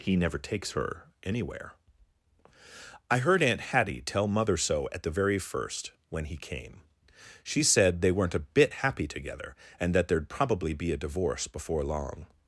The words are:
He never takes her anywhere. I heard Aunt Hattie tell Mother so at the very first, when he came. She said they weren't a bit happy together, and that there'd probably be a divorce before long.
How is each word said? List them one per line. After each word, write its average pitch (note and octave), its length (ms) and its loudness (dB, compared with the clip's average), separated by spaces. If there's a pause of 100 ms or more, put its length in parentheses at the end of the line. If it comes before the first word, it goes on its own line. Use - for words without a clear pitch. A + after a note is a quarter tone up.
He F#2+ 140 2
never E2 220 2
takes - 340 -6
her - 360 -6 (160)
anywhere. F#2 500 -6 (1400)
I B2 100 4
heard E3+ 240 4
Aunt A2+ 180 2
Hattie E2+ 400 0
tell G2+ 260 0
Mother G#2 300 2
so D2 340 0
at - 120 -10
the E2+ 80 -2
very G2 260 2
first, - 540 -6 (180)
when D#2+ 160 -6
he D2+ 120 -10
came. - 440 -12 (640)
She - 180 0
said F#2 400 6
they F#2 100 4
weren't F2+ 220 2
a D#2+ 60 0
bit C3+ 340 4
happy C3 360 -2
together, - 480 -10 (240)
and F2 140 2
that F2+ 140 4
there'd D#2+ 220 2
probably F#2+ 440 0
be E2+ 180 -2
a D2 60 0
divorce D2+ 500 -2
before - 360 -4
long. D2 440 -6 (200)